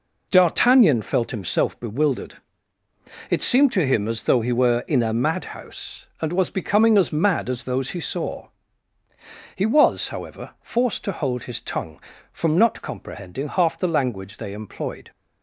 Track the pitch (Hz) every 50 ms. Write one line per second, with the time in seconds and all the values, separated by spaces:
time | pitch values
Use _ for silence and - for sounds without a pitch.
0 | _ _ _ _ _ _ - 180 180 165 - - - 240 254 269 233 165 127 113
1 | - - - 127 117 - - 107 95 - - 165 143 117 - _ - 107 104 131
2 | 151 147 127 104 92 76 - - _ _ _ _ _ _ _ _ _ _ _ _
3 | _ - - - - - 180 156 - - - 262 285 262 - 196 151 127 135 104
4 | 104 107 113 - - - 139 120 113 123 120 117 127 123 120 120 123 - 160 127
5 | 117 110 110 117 131 156 165 175 - - - - - - - - - - - -
6 | - _ _ _ - 151 175 180 180 - _ 190 - - - 214 220 226 220 202
7 | 175 - 151 151 180 202 165 113 98 117 127 120 - 131 127 131 131 - - 180
8 | - - - 180 160 113 69 - - _ _ _ _ _ _ _ _ _ _ _
9 | _ _ _ _ - - - - - - - - 190 220 240 302 277 143 98 92
10 | - - - 92 87 80 - 92 120 - _ _ _ - - 240 254 233 - -
11 | - 202 175 - 156 131 123 123 - - 117 - _ - - 156 110 98 78 -
12 | - - - - _ _ _ - - 160 156 170 220 220 - - - - 120 95
13 | _ 104 85 - 101 90 90 127 147 131 - - 175 160 - _ - 175 160 147
14 | 131 127 107 95 95 98 - - 117 101 98 104 107 101 - - 156 127 78 -
15 | - - _ _ _ _ _ _